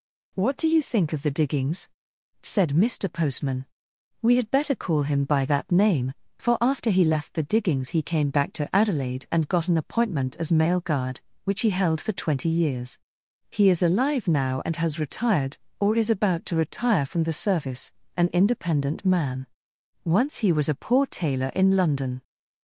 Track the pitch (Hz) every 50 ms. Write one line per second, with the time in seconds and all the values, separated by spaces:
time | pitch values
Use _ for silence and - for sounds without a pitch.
0 | _ _ _ _ _ _ _ - 185 240 277 - - 320 330 320 - - - 214
1 | 170 151 - 143 - 147 139 - 151 - - 139 131 139 175 - - _ _ _
2 | _ _ _ _ _ _ _ _ - - - 214 180 143 139 160 208 240 - -
3 | - 175 - - 165 143 - - - 135 131 127 135 _ _ _ _ _ _ _
4 | _ _ _ _ - 226 247 247 226 _ - 277 302 - 254 _ - - 160 151
5 | 143 147 147 139 139 - 147 139 135 135 147 143 - - 180 180 208 220 180 135
6 | 123 131 139 _ - - _ _ - 240 240 - 240 254 277 - - 233 185 190
7 | 175 156 160 151 - - _ 160 147 - - 226 - 202 143 131 131 - - 165
8 | 147 - 170 156 147 143 - 147 143 - - - 147 - - 196 214 214 175 143
9 | 135 127 127 127 - _ - 165 156 - - 170 165 180 170 165 - _ - 226
10 | 240 214 180 139 131 131 - - 165 - 160 156 160 165 180 180 - - 151 135
11 | 127 127 127 - _ _ - - _ 190 196 - - 220 180 185 196 165 160 156
12 | - - 196 - - - 147 135 - 165 165 170 170 151 131 123 120 - - -
13 | _ _ _ _ _ _ _ _ _ _ - - 208 190 180 165 185 165 175 214
14 | 262 285 302 262 - 175 160 143 131 131 131 131 - 175 156 160 165 165 151 165
15 | 156 - - - - 247 202 147 135 131 - _ - - _ _ 202 208 220 233
16 | 220 208 220 190 220 190 175 165 - - 170 160 160 - - - 233 247 214 151
17 | 139 - - 170 160 165 156 - - 208 190 160 - 135 127 - - - _ -
18 | - - _ - 170 175 - 180 190 208 247 _ - 170 160 143 135 139 160 -
19 | - 190 185 175 151 131 127 131 131 _ _ _ _ _ _ _ _ _ _ _
20 | _ 170 160 202 262 294 - - - 196 160 151 143 - 143 _ - - 247 269
21 | 277 - - - 175 147 135 131 131 131 - - 185 190 190 190 180 160 143 135
22 | 135 127 127 127 _ _ _ _ _ _ _ _